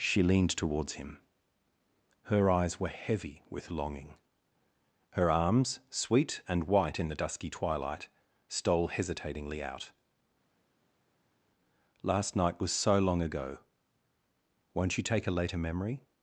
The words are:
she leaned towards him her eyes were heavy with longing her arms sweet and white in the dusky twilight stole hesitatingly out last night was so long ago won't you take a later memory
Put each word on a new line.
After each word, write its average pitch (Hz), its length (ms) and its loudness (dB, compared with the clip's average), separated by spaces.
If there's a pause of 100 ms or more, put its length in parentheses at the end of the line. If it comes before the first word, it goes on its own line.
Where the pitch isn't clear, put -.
she - 200 2
leaned 92 260 6
towards 76 440 -2
him 71 260 -12 (1040)
her 101 260 4
eyes 90 300 2
were 90 180 -4
heavy 80 540 -6
with - 180 -10
longing 73 460 -6 (960)
her 87 180 2
arms 87 500 2 (120)
sweet - 560 0
and 87 160 0
white 85 360 2
in 82 80 -2
the 78 140 -6
dusky 78 300 -6
twilight 76 580 -4 (400)
stole 85 380 2
hesitatingly 76 760 -6
out 67 280 -10 (2000)
last 98 320 0
night 90 260 2
was 92 120 -2
so 101 260 4
long 92 240 4
ago 69 380 -4 (1120)
won't 92 240 0
you 104 60 -4
take 107 240 0
a 90 100 0
later 87 200 -2
memory 90 440 -4 (220)